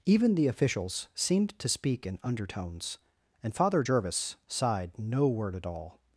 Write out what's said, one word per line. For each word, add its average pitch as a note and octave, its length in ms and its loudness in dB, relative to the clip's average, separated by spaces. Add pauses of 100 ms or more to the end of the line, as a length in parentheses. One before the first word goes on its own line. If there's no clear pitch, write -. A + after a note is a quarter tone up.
Even A3 280 6
the D#3+ 140 4
officials A2+ 640 0
seemed G3 460 0
to B2+ 100 -4
speak - 380 -2
in F#2+ 160 -4
undertones; F#2+ 720 -6 (460)
and A2 120 -4
Father F3+ 300 2
Jervis A#2 540 0 (100)
sighed G2 500 -2
no B2 320 0
word G#2+ 280 -2
at F2 100 -8
all. E2 340 -8 (160)